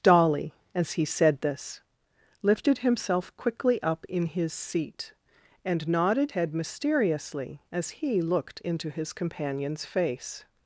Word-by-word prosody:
Dolly 165 -5 +7 0.2
as 175 -4 0
he 160 - +1
said 155 -2 +4
this 145 -2 -4 0.6
lifted 220 +7 +4
himself 215 -8 +1
quickly 245 +1 +1
up 160 0 0
in 175 -2 0
his 165 -1 -2
seat, 435 - -4 0.5
and 165 -3 -1
nodded 205 - +3
head 170 - -1
mysteriously 160 - -1
as 175 - -4
he 245 -11 +2
looked 165 -3 -1
into 165 -2 -3
his 155 +1 -5
companion's 145 -3 -4
face. 165 -9 -2
170 Hz, 130 wpm, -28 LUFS, 155-195 Hz, 0.6 s, Dolly